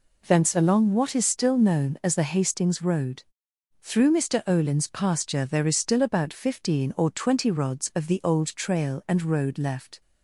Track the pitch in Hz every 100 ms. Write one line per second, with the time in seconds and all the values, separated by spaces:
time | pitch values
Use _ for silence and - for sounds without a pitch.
0 | _ _ - 175 165 180 165 208 214 202
1 | 277 262 - - 247 262 208 160 139 156
2 | 185 175 147 185 185 - 180 175 175 165
3 | 131 131 _ _ _ _ _ _ - 220
4 | 277 330 - 233 - 175 151 143 - -
5 | 190 165 - 143 135 151 151 156 - 233
6 | 262 190 151 - 262 - - 147 135 -
7 | 160 - 247 262 240 160 135 131 - 175
8 | 156 180 175 160 156 - - 175 143 135
9 | - 180 165 156 139 135 143 131 - -
10 | _ _